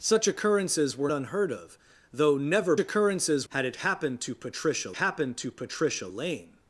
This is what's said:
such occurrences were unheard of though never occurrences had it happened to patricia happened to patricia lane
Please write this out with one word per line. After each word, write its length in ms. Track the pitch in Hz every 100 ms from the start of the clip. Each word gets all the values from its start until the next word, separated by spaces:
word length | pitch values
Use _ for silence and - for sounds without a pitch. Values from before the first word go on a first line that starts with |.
such 240 | - 220 208
occurrences 680 | - 214 202 185 160 143 120
were 140 | 143
unheard 440 | 147 123 190 190
of 240 | 104 82 - _ - _
though 260 | 120 151 139
never 380 | 143 196 180 160
occurrences 720 | 190 214 208 185 - 147 123
had 160 | 165
it 120 | 127 -
happened 440 | 185 185 147 123
to 140 | -
patricia 560 | - 127 - 160 123 101
happened 440 | 92 190 180 139 120
to 140 | 131
patricia 560 | - 123 - 156 - 95
lane 500 | 95 170 151 - _